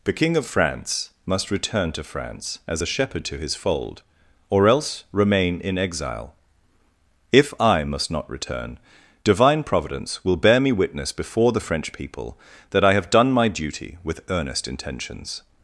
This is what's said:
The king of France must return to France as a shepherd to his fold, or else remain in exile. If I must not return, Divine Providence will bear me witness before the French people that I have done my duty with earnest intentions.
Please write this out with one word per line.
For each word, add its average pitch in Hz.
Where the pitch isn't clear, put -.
The 98
king 165
of 143
France 67
must 92
return 95
to 76
France -
as 82
a 85
shepherd 131
to 71
his 73
fold, 67
or 101
else 143
remain 95
in 92
exile. 78
If 139
I 98
must 71
not 78
return, 62
Divine 131
Providence 69
will 92
bear 117
me 135
witness 80
before 113
the 110
French -
people 62
that 95
I 98
have 98
done 123
my 117
duty 78
with 80
earnest 80
intentions. -